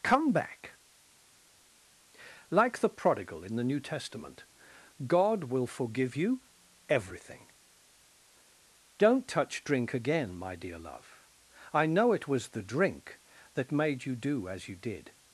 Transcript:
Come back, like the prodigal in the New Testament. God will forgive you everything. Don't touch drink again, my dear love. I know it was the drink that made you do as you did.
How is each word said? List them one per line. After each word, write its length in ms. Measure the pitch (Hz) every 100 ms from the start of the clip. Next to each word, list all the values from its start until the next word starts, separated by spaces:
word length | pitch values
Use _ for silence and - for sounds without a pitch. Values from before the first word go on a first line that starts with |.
Come 280 | - 262 320
back, 420 | 165 - - - - _ _ _ - - - - _ _ _ _ _ _ - - - -
like 280 | 175 240 -
the 100 | 226
prodigal 560 | - 180 123 92 82
in 120 | 92 113
the 80 |
New 160 | 123 143
Testament. 640 | - 147 - 113 69 - - - - - - - 131
God 380 | 175 202 220
will 220 | 135 131 120
forgive 500 | - 123 113 131 131
you 260 | 196 254 - _ _ _ -
everything. 640 | 143 92 95 - - - _ _ _ _ _ _ _ _ - _ _ _ _ _ -
Don't 280 | 208 262 254
touch 400 | 170 135 -
drink 300 | - 135 117
again, 420 | 123 120 165 113 90
my 200 | 92 87
dear 220 | 92 82
love. 400 | 82 60 - - - _ _ - -
I 140 | 151 160
know 260 | 170 240
it 160 | 185 -
was 200 | 135 -
the 140 | 113
drink 580 | 95 127 185 80 - - - - -
that 180 | - 127
made 320 | 147 156 131
you 100 | 139
do 340 | 123 135 143 92
as 200 | 95 -
you 80 | 90
did. 360 | 120 90 - - _